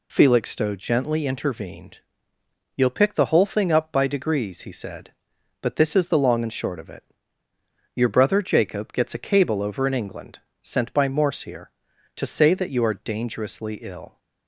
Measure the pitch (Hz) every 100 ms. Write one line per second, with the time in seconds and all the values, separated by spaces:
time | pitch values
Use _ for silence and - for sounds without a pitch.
0 | _ - 139 123 - - 107 101 - 120
1 | 147 156 143 131 147 117 95 85 90 -
2 | _ _ _ _ _ _ _ - 127 -
3 | 208 - 131 160 196 214 185 160 - 135
4 | 135 135 156 156 104 90 - - 95 85
5 | - _ _ _ _ _ 127 - 156 196
6 | 175 156 135 117 117 - 104 87 82 82
7 | _ _ _ _ _ _ _ _ _ -
8 | 120 127 135 196 185 139 104 101 110 -
9 | 123 - - 202 147 101 104 101 135 131
10 | 101 95 82 - _ _ - 135 113 143
11 | 139 139 147 - - 85 - _ _ _
12 | _ - 123 - 156 185 175 127 117 101
13 | - 107 117 - 107 - 110 110 107 87
14 | 85 _ _ _